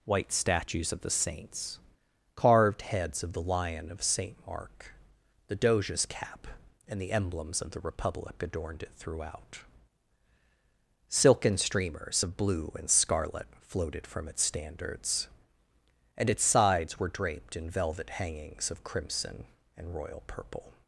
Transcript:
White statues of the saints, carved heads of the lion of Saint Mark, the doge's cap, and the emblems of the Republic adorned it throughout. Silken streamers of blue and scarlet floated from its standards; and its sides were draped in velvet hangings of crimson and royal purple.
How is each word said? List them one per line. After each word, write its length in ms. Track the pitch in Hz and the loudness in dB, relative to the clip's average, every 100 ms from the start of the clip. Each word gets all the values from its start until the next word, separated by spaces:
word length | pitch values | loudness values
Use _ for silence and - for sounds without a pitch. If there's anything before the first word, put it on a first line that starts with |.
White 260 | - 98 - | 2 0 2
statues 600 | - - 85 - 78 82 | 0 2 2 0 -4 -4
of 100 | - | -4
the 100 | - | -2
saints, 640 | - - 80 - - - - - _ _ _ _ | 0 0 -4 -10 -10 -8 -10 -18 _ _ _ _
carved 480 | - 127 113 107 104 | 4 8 10 8 4
heads 400 | - 98 82 - | -4 -2 -2 -4
of 120 | 87 | -6
the 80 | - | -4
lion 500 | 87 90 87 80 80 | 0 0 0 -6 -10
of 100 | 92 | -2
Saint 340 | - - 92 - - | 0 0 -2 -10 -10
Mark, 480 | 80 - - - - - _ _ _ _ | -10 -10 -16 -20 -20 -20 _ _ _ _
the 80 | |
doge's 520 | 104 120 110 98 85 - | 2 4 4 2 -2 -2
cap, 400 | - - - - - - _ - | -4 -8 -10 -14 -16 -20 _ -8
and 120 | 101 | -6
the 120 | 92 | 0
emblems 500 | 107 92 82 80 - | 0 0 -4 -4 -4
of 80 | - | -4
the 100 | - | -6
Republic 640 | 82 - 95 - - - | -6 -2 -2 -2 -10 -8
adorned 400 | 85 82 80 80 | -6 -4 -6 -8
it 120 | - | -12
throughout. 640 | - - 80 78 - - - - - _ _ _ _ _ _ _ _ _ _ _ _ _ | -10 -8 -6 -8 -12 -16 -20 -20 -20 _ _ _ _ _ _ _ _ _ _ _ _ _
Silken 480 | - 143 120 117 | 6 8 8 4
streamers 680 | 95 - 101 87 76 - - | 2 0 0 -2 -6 -2 0
of 160 | 92 90 | 0 0
blue 340 | 101 87 76 - | 0 0 -2 -6
and 120 | - | 4
scarlet 580 | - - 82 78 80 - - | 4 4 2 0 -6 -10 -16
floated 460 | - 92 82 73 - | -4 -2 0 -4 -6
from 220 | - 78 | -8 -6
its 120 | - | 0
standards; 840 | - - 78 80 82 78 - - - - _ _ _ _ _ _ _ - | 0 0 -8 -8 -8 -6 -4 -4 -4 -12 _ _ _ _ _ _ _ -2
and 120 | 117 | 0
its 160 | 131 | 2
sides 520 | - 127 104 90 80 - | 6 8 8 6 0 -4
were 120 | 90 | -4
draped 480 | - 90 - - 85 | -2 -4 -4 -10 -8
in 120 | 82 | -4
velvet 420 | 98 82 85 - | -2 -2 -2 -8
hangings 600 | - 90 76 78 - - | -6 -6 -6 -12 -8 -6
of 140 | - | -6
crimson 600 | - 95 78 - 50 - - _ _ | -4 -6 -4 -4 -4 -10 -16 _ _
and 180 | - 85 | -12 -8
royal 300 | 87 71 - - | -6 -6 -10 -10
purple. 440 | - - - - - | -10 -8 -12 -12 -20